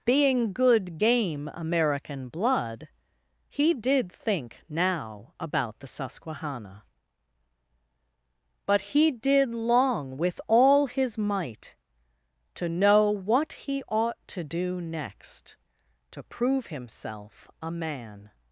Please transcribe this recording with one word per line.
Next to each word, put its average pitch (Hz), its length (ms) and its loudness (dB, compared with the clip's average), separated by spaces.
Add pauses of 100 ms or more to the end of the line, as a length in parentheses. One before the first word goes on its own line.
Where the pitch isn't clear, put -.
Being 254 480 4
good 208 460 2
game 175 580 0
American 147 760 -2
blood, 156 580 -2 (600)
he 302 240 2
did 247 380 0
think 156 580 -4
now 147 720 -4
about 143 400 -2
the 135 80 -12
Susquehanna, 127 960 -8 (1800)
but 202 160 2
he 311 300 2
did 269 420 2
long 226 600 2
with 170 320 -2
all 269 400 6
his 262 300 -2
might 196 580 -4 (800)
to 175 140 -4
know 202 420 6
what 208 440 0
he 277 340 -4
ought 226 300 -2 (100)
to 175 160 -6
do 180 360 -2
next - 760 -10 (540)
to 143 120 -12
prove 262 460 -2
himself 117 840 -10 (120)
a 165 100 -6
man. 120 580 -8 (220)